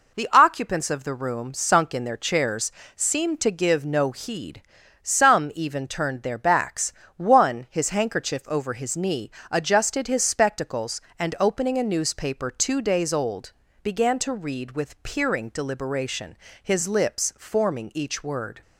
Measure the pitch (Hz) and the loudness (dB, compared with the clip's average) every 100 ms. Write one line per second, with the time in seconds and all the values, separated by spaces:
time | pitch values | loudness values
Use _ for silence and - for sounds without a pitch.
0 | _ - 233 254 320 - 240 170 - 143 | _ -10 4 8 8 4 -4 -4 -2 -4
1 | 139 127 131 117 123 135 - 170 156 127 | -4 -4 -4 -4 -8 -6 4 4 4 -4
2 | 120 117 - 170 123 107 - - - - | -4 -6 0 2 2 0 -6 -8 -20 -4
3 | - 294 339 311 226 170 175 156 147 147 | -2 0 -2 0 -2 2 2 2 2 0
4 | 139 123 - 214 90 - _ _ _ _ | 0 -2 -10 -8 -10 -14 _ _ _ _
5 | - - 269 214 147 160 156 139 135 - | -4 4 6 6 2 -4 -4 -4 -6 -4
6 | 147 127 127 117 170 170 78 - - _ | -4 -2 -6 0 4 4 2 -6 -8 _
7 | - - 180 254 160 117 127 165 151 202 | -20 -6 6 6 6 0 -6 -4 -2 -2
8 | 226 170 - 139 - 151 135 120 131 170 | -2 -2 -4 -8 -4 -4 -4 -6 -6 -4
9 | 190 143 107 - - 170 156 202 220 269 | -2 -2 -6 -16 -4 -4 2 2 2 -4
10 | 247 254 - - 214 - 156 123 113 - | -2 0 0 2 2 2 -6 -4 -6 -8
11 | _ _ 170 - 202 226 254 254 233 170 | _ _ -6 2 0 2 -2 0 0 0
12 | 160 - 147 135 127 - - 269 214 180 | -2 -4 -6 -4 -6 -2 -2 0 2 0
13 | 165 156 127 95 - _ _ _ 208 196 | 0 0 -2 -4 -12 _ _ _ -6 0
14 | 233 254 269 233 156 131 123 135 147 - | 0 2 -4 -6 -6 -6 -6 -6 -6 -10
15 | - 285 285 160 113 - 139 131 135 139 | -8 -2 -2 -2 -4 -6 -6 -6 -4 -4
16 | 131 - 90 - - - - 185 175 214 | -4 -6 -10 -18 -20 -14 -2 -2 0 0
17 | 143 - - _ - 220 208 135 110 160 | 0 -2 -6 _ -4 0 0 -2 -8 -6
18 | 143 - 147 139 107 113 _ | -6 -6 -6 -6 -8 -12 _